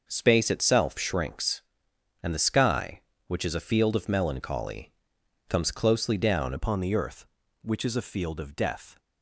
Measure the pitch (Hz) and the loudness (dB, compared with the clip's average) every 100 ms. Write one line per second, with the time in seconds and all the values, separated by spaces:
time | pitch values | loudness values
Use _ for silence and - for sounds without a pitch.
0 | _ - - 117 - 87 - 123 76 - | _ 2 4 4 4 0 4 4 2 -4
1 | - 90 78 - - - _ _ _ _ | -4 -2 -4 -4 -6 -6 _ _ _ _
2 | _ _ 87 78 - 135 127 69 90 - | _ _ -4 -2 2 4 4 2 -4 -14
3 | _ _ _ 90 90 80 - 110 110 107 | _ _ _ -4 -2 -4 0 2 2 0
4 | - 98 85 67 - 64 52 52 - _ | 0 0 0 -4 -6 -6 -6 -10 -14 _
5 | _ _ _ _ _ 90 78 - 113 113 | _ _ _ _ _ -2 -2 0 2 2
6 | - 104 107 87 65 67 - 101 92 104 | 0 0 2 2 0 -2 -2 0 0 0
7 | 127 - - _ _ _ 110 110 127 117 | -2 -8 -20 _ _ _ -4 -2 -2 -4
8 | - 101 85 78 73 - 92 - - - | -4 -4 -4 -4 -8 -2 -2 -2 -14 -20
9 | _ _ | _ _